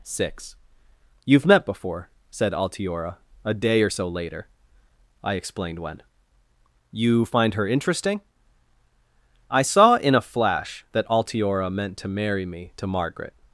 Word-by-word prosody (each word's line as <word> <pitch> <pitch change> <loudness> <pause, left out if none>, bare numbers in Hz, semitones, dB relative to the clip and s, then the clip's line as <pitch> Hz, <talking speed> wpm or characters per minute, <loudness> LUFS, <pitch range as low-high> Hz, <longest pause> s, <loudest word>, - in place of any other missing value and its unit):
Six - - -6 0.7
"You've 140 +2 +6
met 200 0 +8
before?" 100 - -8 0.2
said - - -1
Altiora, 90 -2 -5 0.3
a 110 - 0
day 110 +1 +2
or 105 - +1
so 90 -3 -3
later. 85 -1 -8 0.7
I - - -2
explained 85 0 -7
when. 80 -1 -10 0.9
"You 115 +1 +2
find 115 -3 +2
her 105 -3 -1
interesting?" 180 - -1 1.3
I 130 - +4
saw 205 - +8
in 140 - +2
a 125 - +6
flash - - -2
that - - 0
Altiora 105 -4 0
meant 100 0 -6
to - - -9
marry 100 -1 -3
me 90 0 -13
to 100 - -7
Margaret. 90 -3 -5
105 Hz, 135 wpm, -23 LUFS, 95-120 Hz, 1.3 s, met